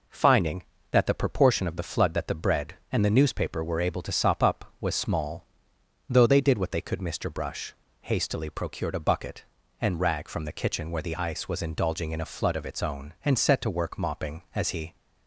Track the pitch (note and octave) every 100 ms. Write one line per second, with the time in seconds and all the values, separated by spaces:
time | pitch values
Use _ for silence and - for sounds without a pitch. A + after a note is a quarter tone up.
0 | _ - D3 B2 E2 F2 - _ _ A2+
1 | - F#2 - - C3+ - F2+ E2 - -
2 | F2+ E2+ - D#2+ F#2+ D#2 C#2+ - _ B2
3 | G#2 A2+ C#3+ - - E2 E2 E2 F2 F2
4 | E2+ - G2+ F2 A2 - - _ F#2+ -
5 | - F2 D2+ E2 _ _ _ _ _ _
6 | - B2+ A#2 C#3 C3+ A#2 F#2 E2+ - F2+
7 | F2+ - E2+ D#2 D2 - - _ _ _
8 | - G2+ - E2 D#2 - E2+ - F2 E2
9 | D#2 E2+ B1+ - - _ _ _ A2 E2+
10 | F2 D#2 - F2+ D#2 - G#2+ - D#2+ E2+
11 | E2 D#2+ E2+ D#2+ - E2+ E2 D#2+ E2 D#2+
12 | D#2+ D#2+ D#2+ - G2 D#2 D2 - D#2+ C#2+
13 | D2 - D3 C3+ - C#3 A2 F2 E2 -
14 | E2+ D2+ D2 D#2 _ G#2+ F2+ E2+ D#2+ _
15 | _ _